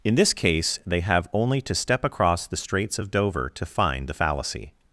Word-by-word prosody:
In 110 +2 +2
this 200 - +6
case 80 -6 +1
they 85 0 0
have 85 -1 +1
only 125 +6 +1
to 100 -6 -5
step - - +1
across 85 0 +1
the - - -7
Straits 100 +2 -2
of 105 -3 -7
Dover 100 -11 0
to - - -8
find 65 0 -1
the - - -7
fallacy. 70 -3 -3
95 Hz, 205 wpm, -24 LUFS, 85-105 Hz, -, this